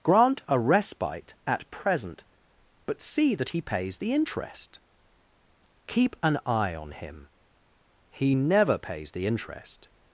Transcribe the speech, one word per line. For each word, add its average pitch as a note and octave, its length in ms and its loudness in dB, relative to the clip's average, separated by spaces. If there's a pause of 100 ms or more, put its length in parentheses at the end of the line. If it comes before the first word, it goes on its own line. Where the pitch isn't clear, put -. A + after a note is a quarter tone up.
Grant A#3+ 440 4
a C3 120 4
respite A#2 760 0 (100)
at - 240 -4
present, A#2 540 -4 (640)
but - 160 -6
see D4 340 2
that C#3 140 -4
he E3+ 120 -4
pays F#2+ 360 -4
the A3 160 -2
interest. - 680 -4 (1080)
Keep B3 360 2
an D#3 220 2
eye G#2+ 280 0
on D2+ 180 -10
him." D2 380 -14 (800)
"He C3+ 240 0
never D3 440 4
pays D#2 340 -10
the F#2 140 -4
interest." - 600 -6 (260)